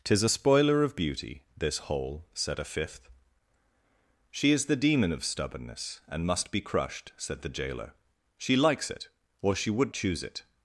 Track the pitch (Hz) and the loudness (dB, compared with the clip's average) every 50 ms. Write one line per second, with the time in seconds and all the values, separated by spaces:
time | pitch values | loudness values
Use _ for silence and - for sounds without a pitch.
0 | _ - 110 101 107 113 - - - 139 135 143 147 147 147 147 147 139 - - | _ 4 4 4 4 2 0 2 4 6 6 6 6 6 4 4 2 0 0 -2
1 | 85 73 65 - - 57 67 - _ _ _ - - 76 - - - - 80 69 | -2 -2 -2 -4 -8 -12 -14 -14 _ _ _ -2 -2 -2 -2 -4 -4 -4 -2 -2
2 | 65 65 73 80 - _ _ - - - 71 71 71 - - - 78 - - - | -2 -4 -8 -10 -14 _ _ -6 -4 -4 -4 -6 -6 -6 -4 -4 -4 -6 -8 -18
3 | _ - - _ _ _ _ _ _ _ _ _ _ _ _ _ _ _ _ _ | _ -20 -20 _ _ _ _ _ _ _ _ _ _ _ _ _ _ _ _ _
4 | _ _ _ _ _ _ - - - 143 147 139 - - 151 127 139 151 156 135 | _ _ _ _ _ _ -6 2 4 4 4 4 2 0 0 2 4 4 4 4
5 | 107 85 80 64 - - - - 71 65 - 64 60 58 57 - - - - - | 2 2 0 -2 -4 -6 -4 -4 -6 -6 -6 -10 -12 -12 -12 -12 -12 -12 -12 -14
6 | _ - 71 80 82 87 90 - - - - 101 - - - 87 69 67 - - | _ -8 -6 -2 0 0 0 -2 -2 -2 -4 -4 -4 0 -2 -2 -2 -2 -8 -12
7 | _ - _ - - - 80 69 - 73 65 - 67 67 65 60 57 - - _ | _ -18 _ -12 -8 -8 -8 -6 -8 -8 -6 -6 -6 -6 -6 -8 -10 -12 -16 _
8 | _ _ _ _ _ _ _ _ - - 131 131 143 160 139 - - - - - | _ _ _ _ _ _ _ _ 0 2 2 4 4 4 2 0 -4 -10 -10 -12
9 | - - _ _ _ _ _ _ - 98 98 - - 110 104 113 139 - - - | -12 -20 _ _ _ _ _ _ 0 0 0 2 0 0 2 2 0 0 0 -2
10 | - 95 85 69 64 53 _ - _ _ _ _ | -2 0 0 -2 -6 -10 _ -14 _ _ _ _